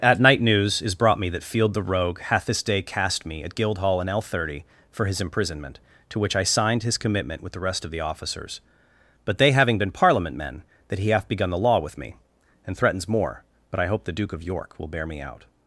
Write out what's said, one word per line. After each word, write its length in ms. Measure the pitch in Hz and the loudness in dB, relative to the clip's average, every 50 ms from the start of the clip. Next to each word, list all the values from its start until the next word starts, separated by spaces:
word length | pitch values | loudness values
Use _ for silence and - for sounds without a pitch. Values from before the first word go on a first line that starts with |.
| - | 6
At 160 | 123 123 104 | 4 4 8
night 220 | 127 131 139 - | 8 6 6 6
news 400 | 117 113 107 101 101 104 - - | 4 4 4 4 2 2 -2 -2
is 140 | - 107 92 | -2 -4 0
brought 240 | - 117 110 101 - | 4 4 4 4 4
me 100 | 98 87 | 0 -4
that 140 | 85 87 - | -4 -6 -10
Field 320 | - - 113 110 104 98 | -4 0 2 2 2 0
the 80 | 107 92 | -2 -2
rogue 380 | 92 92 90 90 87 87 - | 0 0 0 0 -2 -4 -6
hath 240 | - - 117 98 - | -2 0 0 0 2
this 180 | - 113 - - | -2 -4 -2 0
day 180 | - 101 98 | 0 -2 -2
cast 420 | 92 - - 104 95 92 - - - | -2 -4 -4 -2 -2 -2 -2 -4 -6
me 200 | 80 80 78 73 | -8 -10 -8 -10
at 120 | 87 - | -8 -4
Guildhall 460 | - 110 107 107 92 95 98 92 90 | -2 -2 -2 -2 0 0 0 0 0
in 80 | 90 92 | 0 -2
L 140 | 98 107 | -2 -4
thirty 420 | - - - 87 82 78 73 71 - _ _ _ _ _ | -4 -4 -4 -4 -4 -4 -6 -10 -14 _ _ _ _ _
for 140 | _ - 110 | _ -2 -2
his 160 | 98 95 - | -2 0 -2
imprisonment, 580 | 98 85 - 117 101 82 82 76 71 67 65 - _ _ _ _ _ _ | -4 -4 -2 -2 -2 -2 -4 -10 -10 -12 -14 -18 _ _ _ _ _ _
to 100 | - 110 | -4 -2
which 160 | 104 95 - | -2 0 0
I 100 | 98 95 | 0 0
signed 400 | - - 123 107 110 117 120 104 | 2 2 2 2 2 0 0 0
his 120 | 117 - | -2 -4
commitment 460 | - - 117 104 101 67 65 76 - | -2 -2 0 0 0 -2 -4 -10 -10
with 100 | - 90 | -10 -12
the 80 | - 87 | -10 -4
rest 240 | 90 92 92 - - | -4 -4 -4 -4 -8
of 60 | 82 | -6
the 100 | 80 80 | -6 -4
officers; 600 | 80 78 78 - - - - - - - - - _ _ _ _ _ _ _ _ _ _ _ _ _ | -4 -4 -6 -6 -8 -10 -8 -10 -10 -12 -14 -16 _ _ _ _ _ _ _ _ _ _ _ _ _
but 120 | - 101 - | -4 2 4
they 140 | 131 143 | 6 6
having 260 | 131 139 135 120 113 95 | 8 6 6 6 4 2
been 140 | 104 95 | 0 -2
parliament 460 | - - 185 185 151 104 87 80 62 69 | 2 4 6 6 6 4 0 -2 -6 -6
men, 260 | 76 67 64 80 - _ _ _ _ _ | -8 -8 -10 -12 -18 _ _ _ _ _
that 120 | 104 95 | -4 -2
he 100 | 101 107 | 2 2
hath 180 | 107 104 - - | 2 2 2 -2
begun 220 | 110 95 101 90 | -2 -2 0 0
the 80 | 87 87 | 0 0
law 220 | 104 123 117 95 | 2 4 4 2
with 180 | 76 73 - 73 | 2 -2 -8 -10
me; 180 | 65 57 - _ _ _ _ _ _ _ _ _ _ | -12 -12 -14 _ _ _ _ _ _ _ _ _ _
and 120 | - 92 - | -10 -2 2
threatens 320 | 127 113 82 95 85 92 | 2 2 2 0 -2 0
more, 340 | 110 110 92 67 53 - _ _ _ _ _ _ | 0 0 0 0 -4 -10 _ _ _ _ _ _
but 80 | - - | -2 -2
I 100 | 90 90 | 0 0
hope 180 | 107 110 _ | 0 -2 _
the 80 | - | -6
Duke 220 | 82 92 104 95 - | -4 -4 -4 -4 -6
of 100 | 80 82 | -10 -6
York 340 | 87 92 82 - - - | -6 -6 -6 -8 -10 -12
will 100 | - 85 | -12 -12
bear 200 | 78 78 80 80 | -8 -6 -6 -6
me 120 | 80 80 71 | -6 -8 -10
out. 260 | 69 67 58 57 - _ _ _ _ | -10 -12 -12 -16 -20 _ _ _ _